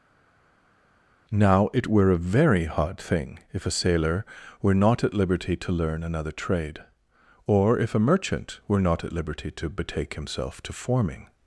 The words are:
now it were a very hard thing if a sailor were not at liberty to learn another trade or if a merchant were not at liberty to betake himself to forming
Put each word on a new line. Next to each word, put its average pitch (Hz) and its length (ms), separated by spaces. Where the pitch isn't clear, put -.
now 101 440
it 123 140
were 101 220
a 90 80
very 95 460
hard 78 340
thing 76 420
if - 140
a 90 60
sailor 85 520
were 98 120
not 104 300
at - 100
liberty 90 440
to - 160
learn 82 280
another 80 300
trade 80 500
or 104 320
if - 160
a 110 60
merchant 120 680
were 101 140
not 87 240
at - 80
liberty 78 400
to - 160
betake 80 460
himself 71 480
to - 100
forming 117 560